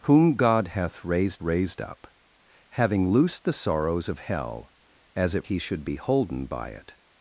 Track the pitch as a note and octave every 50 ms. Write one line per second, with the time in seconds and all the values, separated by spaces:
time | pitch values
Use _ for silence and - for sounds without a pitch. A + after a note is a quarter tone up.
0 | - - C#3+ D3+ E3 E3+ C#3+ - B2+ A#2 A2+ A2+ G2+ F2+ - G2+ F2 E2+ - -
1 | - F2 F2 F2 G2 G2 F2+ - D#2+ E2 E2 F2+ F#2+ F2+ - - - - - _
2 | - - _ _ _ _ _ _ _ _ _ _ _ _ - - A#2+ G2+ G#2 G2
3 | F#2 F#2 G2+ B2 D#3+ F3+ - - _ F#3 D3+ - - G#2 D#2+ D#2 D#2 D#2+ E2+ F2
4 | E2 - D#2+ - - - G2 D#2 B1+ A#1 A1+ A1+ A1+ - _ _ _ _ _ _
5 | _ _ _ F#2+ F#2 F2 F2 F#2 - - G2+ F2 - - G2+ D#2+ C#2+ D2+ C#2+ C#2+
6 | - - C3+ C#3 A#2+ E2 C2+ C2 C2+ C2 C2+ A#1+ A#1 A#1+ G#1+ G1+ - - - _
7 | _ _ _ _